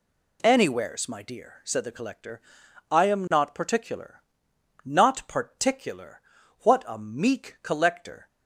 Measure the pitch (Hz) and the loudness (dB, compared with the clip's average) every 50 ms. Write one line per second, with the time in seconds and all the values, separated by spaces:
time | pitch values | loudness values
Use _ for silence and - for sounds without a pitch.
0 | _ _ _ _ _ _ _ _ - 220 254 254 208 147 120 120 110 85 71 - | _ _ _ _ _ _ _ _ 4 4 6 6 4 4 2 -2 -4 -4 -8 -10
1 | - - 113 104 101 - 123 110 - - - - _ - - 139 117 120 110 - | -10 -10 -10 -14 -14 -14 -16 -16 -16 -20 -20 -18 _ -4 -4 -4 -4 -4 -12 -10
2 | 120 104 95 _ - 110 113 - _ _ - - - _ _ - _ _ 156 160 | -12 -12 -12 _ -16 -16 -16 -16 _ _ -20 -20 -20 _ _ -20 _ _ 2 4
3 | 185 202 202 202 185 175 165 151 143 - _ - 170 - - 226 - - 113 90 | 4 4 0 -2 -2 0 2 2 2 0 _ -8 -4 -2 -2 -4 -4 -6 -10 -10
4 | - - - _ _ _ _ _ _ _ _ _ _ _ _ _ _ 135 143 170 | -12 -18 -20 _ _ _ _ _ _ _ _ _ _ _ _ _ _ -2 4 4
5 | 208 262 262 - - - - 139 120 _ _ _ - 269 262 - - 123 95 90 | 4 4 4 -2 -14 -6 -6 -6 -6 _ _ _ -2 -2 -2 -2 -10 -12 -12 -12
6 | 92 76 - - _ _ _ _ _ _ _ _ - 202 254 247 - - 113 107 | -16 -20 -20 -20 _ _ _ _ _ _ _ _ 2 2 2 2 0 -12 -12 -12
7 | 107 107 110 127 180 254 269 226 - - - _ - - 160 151 165 175 170 - | -12 -12 -6 -2 0 0 0 -2 -6 -20 -20 _ -6 -6 -2 0 0 0 0 -2
8 | _ - - - - _ _ _ _ | _ -20 -20 -20 -20 _ _ _ _